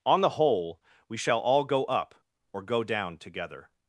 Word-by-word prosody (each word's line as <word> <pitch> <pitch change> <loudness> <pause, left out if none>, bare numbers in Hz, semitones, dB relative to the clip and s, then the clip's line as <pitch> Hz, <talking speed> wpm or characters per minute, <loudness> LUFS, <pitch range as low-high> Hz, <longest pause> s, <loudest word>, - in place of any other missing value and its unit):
On - - +5
the 190 - +5
whole, 90 - +1 0.3
we 115 - -10
shall 115 0 +2
all 130 +5 +4
go 135 -2 0
up - - -2 0.4
or 100 - -8
go 115 +3 -1
down 100 -7 -3
together. - - -11
115 Hz, 185 wpm, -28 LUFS, 100-140 Hz, 0.4 s, On